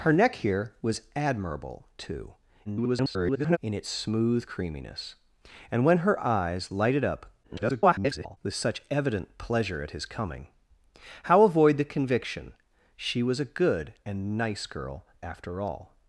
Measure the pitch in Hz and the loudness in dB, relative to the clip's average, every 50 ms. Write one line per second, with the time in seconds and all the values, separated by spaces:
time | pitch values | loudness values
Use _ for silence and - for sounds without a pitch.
0 | - 165 151 175 226 254 - - - 107 92 98 107 113 _ _ - 113 110 - | 4 4 6 6 4 4 2 0 0 0 0 0 -2 -6 _ _ -2 -2 -2 -2
1 | - _ _ 143 147 151 131 104 95 85 76 73 69 65 60 - - _ _ - | -6 _ _ -2 -2 0 0 -2 -4 -6 -6 -8 -8 -12 -12 -14 -18 _ _ -18
2 | - - 78 67 55 - - _ _ _ _ _ _ 107 104 107 120 123 123 123 | -10 -10 -8 -8 -8 -12 -16 _ _ _ _ _ _ -8 -4 -2 0 0 0 0
3 | 131 131 - 98 90 87 139 123 147 156 170 170 - 110 104 92 - - - - | 0 -2 0 0 0 0 0 0 0 0 0 0 0 -4 -4 -4 -6 -8 -10 -6
4 | - 110 107 110 113 117 120 120 117 - - - 92 85 76 69 64 53 - - | -4 -2 0 2 2 2 2 0 -2 -4 -8 -6 -6 -6 -6 -10 -12 -12 -12 -12
5 | - - - _ _ _ _ _ _ - - - - - 110 117 127 156 175 175 | -14 -14 -16 _ _ _ _ _ _ -20 -20 -20 -10 -2 0 2 4 4 4 4
6 | 165 208 202 - - 123 113 101 90 85 87 92 90 - 95 98 107 120 135 147 | 4 0 0 0 0 0 0 2 0 0 -2 -4 -6 -6 -2 0 2 2 2 2
7 | 127 98 78 - - - _ _ _ _ - - - 117 135 117 - 180 - - | 0 0 -2 -4 -10 -20 _ _ _ _ -8 -4 -2 -2 0 4 4 4 4 4
8 | 98 - - - - - - _ - 101 - - - 120 104 - - _ - 147 | 0 -2 -2 -4 -12 -14 -14 _ -6 -6 -6 -2 -2 -2 -2 -2 -6 _ -2 0
9 | 139 139 107 95 - - _ - - - 117 117 110 95 90 71 73 - - 76 | 0 0 0 -2 -4 -6 _ -16 -4 -2 0 0 0 0 -4 -6 -6 -8 -8 -10
10 | - - - - 113 87 71 - 69 - _ _ _ _ - _ _ _ _ - | -10 -10 -6 -6 -6 -6 -6 -10 -14 -18 _ _ _ _ -20 _ _ _ _ -20
11 | - - - - - - 170 196 220 208 156 165 151 151 147 135 147 143 - 151 | -20 -20 -20 -14 2 6 8 8 8 8 8 8 8 8 6 4 0 -2 0 -2
12 | 135 123 127 113 - - - - 64 57 - _ _ _ _ _ _ _ _ - | 2 2 2 0 0 -4 -10 -10 -12 -14 -18 _ _ _ _ _ _ _ _ -8
13 | - - - 123 120 127 127 117 - 117 _ - 180 165 110 85 76 - - _ | -8 -4 -2 0 0 0 0 -2 -4 -6 _ 0 2 2 2 0 -2 -8 -12 _
14 | _ 104 101 98 98 101 104 110 117 110 101 - - - - 76 67 67 67 95 | _ -8 -6 -4 -4 -2 -2 -2 -2 -2 -4 -6 -8 -10 -10 -10 -8 -8 -10 -12
15 | - _ _ _ - 85 87 - - 87 87 92 104 98 73 - 92 - _ _ | -14 _ _ _ -12 -12 -12 -10 -10 -10 -6 -6 -6 -6 -8 -10 -14 -20 _ _
16 | _ | _